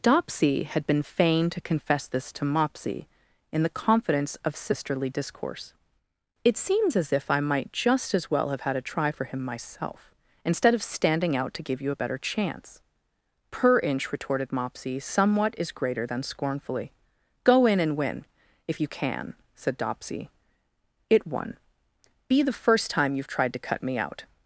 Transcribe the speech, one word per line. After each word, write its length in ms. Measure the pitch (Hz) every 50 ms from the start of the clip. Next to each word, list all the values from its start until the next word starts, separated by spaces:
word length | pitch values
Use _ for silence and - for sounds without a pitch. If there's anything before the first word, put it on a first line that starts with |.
Dopsy 600 | - 233 262 339 339 - - - 165 143 139 - -
had 240 | 143 - 156 151
been 160 | - 147 147 147
fain 460 | - - - 175 165 160 165 165 170
to 120 | - -
confess 460 | _ - 165 151 _ - 147 143 -
this 240 | - - 131 - - -
to 120 | - 147
Mopsy 600 | 143 143 160 156 147 _ - - - - - - _ _ _ _ _ _ _ _ _
in 120 | - 156 160
the 60 | 165
confidence 640 | _ - - - 220 226 - - 151 143 143 147 - - -
of 120 | 156 147
sisterly 540 | - - - 139 - - - 139 131 135
discourse.' 680 | 131 - 147 139 - - - - 65 - - - - _ _ _ _ _ _ _ _ _ _ _ _ _ _ _
It 120 | 247 226
seems 400 | - - - 381 427 453 359 254
as 160 | 196 156 -
if 180 | - 139 - -
I 100 | 143 143
might 320 | 147 147 143 139 - - -
just 400 | - - 240 254 262 - - -
as 180 | 180 - -
well 180 | 151 143 - 143
have 120 | 139 131
had 140 | - 143 131
a 60 | 131
try 300 | 123 - - 175 151 151
for 140 | 147 - 139
him 180 | - - 135 131
myself, 720 | 127 120 120 - - - - - - - - - _ _ _ _ _ _ _ _
instead 280 | 175 170 - - 233 233
of 80 | 220
standing 540 | - - - - - 160 156 165 180 175 143
out 180 | 127 131 - -
to 60 | -
give 200 | 156 - 131 131
you 100 | 139 139
a 60 | 143
better 220 | - 127 120 127
chance 640 | 131 - - - - 208 160 - - - - - - _ _ _ _ _ _ _ _ _ _ _ _ _ _
per 300 | - - - 247 254 -
inch 320 | - 147 135 135 - -
retorted 380 | - 143 - - 139 131 135 -
Mopsy, 520 | 135 127 123 123 _ - - 131 127 135
somewhat 540 | - - - - 196 208 208 208 208 220 -
is 140 | - 175 -
greater 340 | - - 143 127 127 117 117
than 180 | 120 123 123
scornfully. 680 | 120 - - - 139 139 135 143 _ - 135 117 95 - _ _ _ _ _ _ _ _ _ _
"Go 220 | _ 254 247 262 247
in 160 | 226 202 190
and 160 | 165 156 147
win, 300 | 151 143 117 60 - 147 _ _ _ _ _ _ _ _ -
if 120 | 160 -
you 60 | 151
can/" 480 | 143 - - - 131 - - - - - _ _ _ _
said 240 | - - 143 131 -
Dopsy." 500 | 117 110 113 _ - - - - - - _ _ _ _ _ _ _ _ _ _ _ _ _ _ _ _
It 180 | 220 214 -
won 300 | 165 147 - 50 - - _ _ _ _ _ _ _ _ _ _ _ _ _ _ _
be 140 | 262 277
the 100 | 294 277
first 380 | 233 - - - 226 214 - -
time 240 | - 165 143 139 139
you"ve 140 | 135 135 -
tried 260 | - - 131 127 -
to 40 | -
cut 240 | - - - -
me 140 | - 131 131
out.'' 300 | 117 98 71 - - - _ _ _ _